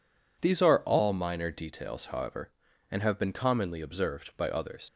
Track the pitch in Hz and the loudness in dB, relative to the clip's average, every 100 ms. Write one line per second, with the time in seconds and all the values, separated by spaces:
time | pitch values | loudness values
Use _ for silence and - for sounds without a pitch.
0 | _ _ _ _ 175 185 175 147 - 110 | _ _ _ _ 0 6 6 6 6 4
1 | 104 95 87 85 85 78 80 - 52 58 | 4 2 -2 -2 -4 -4 -10 -8 -8 -8
2 | - 64 62 - - _ _ _ _ 101 | -6 -6 -6 -8 -12 _ _ _ _ -2
3 | 107 98 98 - 127 123 92 82 78 87 | 0 0 -2 0 0 0 -2 -4 -8 -4
4 | 87 71 - - 76 - 76 - - | -4 -4 -14 -6 -2 -2 -6 -12 -14